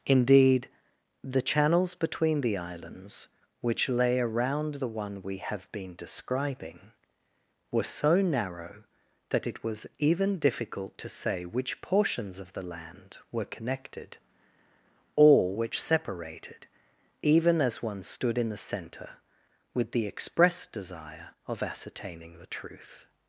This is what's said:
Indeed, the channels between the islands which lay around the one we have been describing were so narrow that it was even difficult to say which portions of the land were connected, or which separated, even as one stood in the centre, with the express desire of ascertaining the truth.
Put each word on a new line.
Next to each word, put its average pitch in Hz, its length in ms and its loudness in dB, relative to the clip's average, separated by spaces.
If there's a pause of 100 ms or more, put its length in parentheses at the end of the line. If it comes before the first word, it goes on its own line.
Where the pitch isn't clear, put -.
Indeed, 131 640 6 (540)
the 131 200 -2
channels 165 500 2
between 160 480 0
the 110 160 0
islands 87 720 -10 (320)
which 117 300 -2
lay 123 300 2
around 131 560 0
the 135 120 -4
one 104 340 -6
we 98 160 -4
have - 340 -8
been 95 240 -6
describing 110 960 -6 (800)
were 113 140 2
so 165 380 4
narrow 104 600 -2 (460)
that - 160 0
it - 180 -6
was 110 220 -4 (140)
even 175 400 2
difficult 110 580 -2
to - 100 -10
say 95 380 -4
which 117 360 -4
portions 113 580 0
of 92 140 -12
the 92 120 -6
land 82 520 -12 (140)
were 113 140 -2
connected, - 720 -8 (1000)
or 123 400 8
which 113 260 -2
separated, 85 880 -4 (560)
even 165 380 6
as 127 220 2
one 101 200 -4
stood 117 360 -2
in 117 100 0
the 104 100 -4
centre, - 600 -8 (560)
with 120 180 0
the 113 140 0
express - 600 0
desire 85 680 -12 (140)
of 113 160 -4
ascertaining 85 760 -8
the 85 80 -16
truth. - 600 -14 (240)